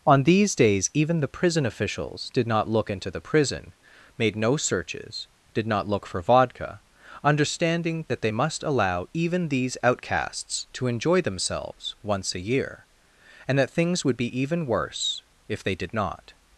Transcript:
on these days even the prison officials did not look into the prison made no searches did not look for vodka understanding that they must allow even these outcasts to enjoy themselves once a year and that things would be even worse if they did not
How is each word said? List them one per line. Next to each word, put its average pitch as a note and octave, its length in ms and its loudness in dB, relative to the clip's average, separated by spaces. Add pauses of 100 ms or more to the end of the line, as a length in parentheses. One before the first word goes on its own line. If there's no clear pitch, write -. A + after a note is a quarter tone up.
on C#3 180 6
these F#3+ 320 4
days G2+ 400 4
even D#3 240 0
the C#3 80 0
prison E3 380 0
officials - 680 -6
did A#2+ 160 0
not G#2+ 200 2
look A2 220 0
into G2 220 -6
the F2 100 -8
prison A2+ 540 0 (440)
made G#2+ 160 2
no A2 220 2
searches - 720 -6 (240)
did A2 140 -2
not G2+ 220 0
look G2+ 180 -2
for F#2 160 -6
vodka - 580 2 (420)
understanding E3 880 0
that A#2+ 140 -2
they G#2+ 100 0
must B2 320 -2
allow F#2+ 500 0
even E3+ 360 -2
these B2+ 340 -2
outcasts - 880 -2
to - 160 -4
enjoy D3+ 340 2
themselves - 800 -6
once G2+ 320 -2
a F#2 60 -6
year G#2 480 -2 (580)
and C3+ 140 2
that B2+ 120 2
things E3+ 340 0
would B2+ 100 4
be A#2+ 240 -2
even D3+ 280 -2
worse - 560 -2 (260)
if G#2 160 -6
they G2 100 0
did F#2 180 -6
not G2 400 -4 (240)